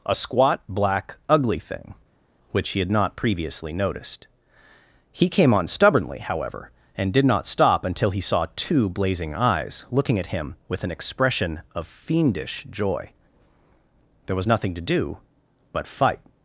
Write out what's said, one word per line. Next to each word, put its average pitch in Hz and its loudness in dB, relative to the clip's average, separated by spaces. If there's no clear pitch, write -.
A 101 2
squat, 131 2
black, 98 -2
ugly 123 2
thing, - -12
which 95 0
he 101 -2
had 92 0
not 104 2
previously 80 -4
noticed. - -6
He 185 2
came 151 6
on 92 2
stubbornly, 104 2
however, 58 -6
and 95 0
did 135 4
not 113 4
stop 117 2
until 92 0
he 95 -2
saw 85 0
two 127 2
blazing 90 -2
eyes 85 -2
looking 123 2
at 87 -4
him 76 -6
with 92 -4
an 92 -4
expression 87 -2
of 85 -6
fiendish 147 -2
joy. 98 -4
There 95 -2
was 95 -2
nothing 107 2
to 87 -8
do 85 -4
but - -4
fight. - 0